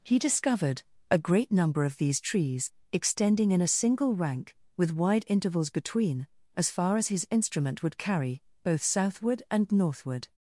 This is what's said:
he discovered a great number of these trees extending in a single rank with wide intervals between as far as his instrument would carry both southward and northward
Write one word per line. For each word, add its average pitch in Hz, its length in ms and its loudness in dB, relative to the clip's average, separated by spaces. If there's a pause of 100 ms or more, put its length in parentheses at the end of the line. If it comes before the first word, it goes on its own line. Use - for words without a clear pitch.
he 247 160 2
discovered 220 640 0 (260)
a 185 80 4
great 180 340 2
number 156 340 2
of 143 120 -4
these 143 220 0
trees 131 520 -2 (200)
extending 208 600 2
in 180 100 4
a 175 60 2
single 254 460 2
rank 147 420 -4 (200)
with 170 180 0
wide 190 340 0
intervals 175 420 0
between 156 580 -2 (300)
as 175 140 0
far 185 260 0
as 220 120 -2
his 190 200 -4
instrument 147 540 -2
would 165 140 -4
carry 139 440 -4 (220)
both 165 180 0
southward 214 680 -2
and 214 200 0
northward 147 560 -2 (280)